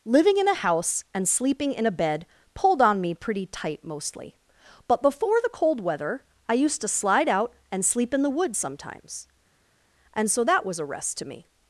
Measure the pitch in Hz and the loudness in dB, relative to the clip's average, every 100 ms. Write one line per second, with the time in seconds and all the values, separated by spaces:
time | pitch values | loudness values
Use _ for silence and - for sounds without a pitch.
0 | 220 262 349 403 392 381 190 165 170 - | 4 6 6 4 2 2 0 0 0 -4
1 | - 190 185 - 262 277 285 254 226 175 | -6 -4 0 0 0 0 -2 0 -2 0
2 | 160 151 - _ _ - 392 311 233 202 | -2 -2 -8 _ _ 0 2 6 4 4
3 | 175 170 - 202 185 - 170 151 160 151 | -2 -4 -4 -6 -6 -6 -6 -6 -10 -8
4 | - - 170 _ _ _ - - - 240 | -8 -10 -18 _ _ _ -20 -20 -2 2
5 | 285 - 392 453 466 - 320 269 175 151 | 2 2 2 2 0 0 0 2 -2 -4
6 | 147 254 _ _ - 240 294 - 208 - | -4 -6 _ _ -2 0 2 0 -4 -2
7 | 202 214 320 196 233 _ _ 190 190 240 | 2 2 2 0 -2 _ _ -2 0 0
8 | 240 277 285 269 359 202 143 143 - - | 0 0 0 0 -2 -2 -6 -8 -12 -14
9 | - - - _ _ _ _ _ _ _ | -16 -16 -16 _ _ _ _ _ _ _
10 | _ 214 214 247 240 370 185 170 143 - | _ -4 -2 0 2 0 0 -6 -8 -8
11 | - - - 127 _ _ | -8 -8 -12 -14 _ _